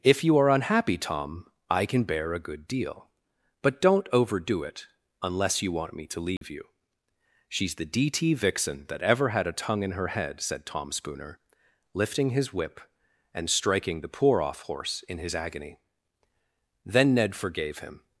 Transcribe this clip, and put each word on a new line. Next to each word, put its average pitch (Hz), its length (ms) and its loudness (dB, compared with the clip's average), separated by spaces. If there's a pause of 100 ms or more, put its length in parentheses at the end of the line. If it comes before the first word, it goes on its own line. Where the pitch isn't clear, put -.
"If 135 200 8
you 160 140 6
are 139 120 6
unhappy, 135 480 2
Tom, 76 540 -6 (180)
I 92 160 4
can 123 180 0
bear 82 300 -2
a 87 60 -4
good 76 280 -12
deal; 117 440 -6 (500)
but 139 200 2
don't 196 300 4
overdo 104 520 2
it, - 240 -12 (340)
unless 92 400 0
you 95 100 -2
want 82 220 -4
me 78 140 -12
to - 120 -8
leave 90 300 -6
you." - 160 -12 (800)
"She's - 280 -4
the 82 100 -6
d 127 240 0
t 165 240 0
vixen 80 540 -2
that - 160 -6
ever 123 260 4
had 104 160 0
a 85 80 -2
tongue 107 300 -2
in 95 80 -2
her 92 160 -4
head," 80 340 -4
said - 240 -8
Tom 71 260 -8
Spooner, 71 480 -10 (540)
lifting 123 380 0
his 131 200 0
whip 82 300 -4 (500)
and 85 160 -6
striking 92 540 0
the 76 80 0
poor 131 320 4
off 71 200 -4
horse - 460 -8
in 87 120 -8
his 82 160 -6
agony. 80 440 -8 (1040)
Then 131 300 4
Ned 110 220 4
forgave 80 420 -4
him. 76 260 -14 (160)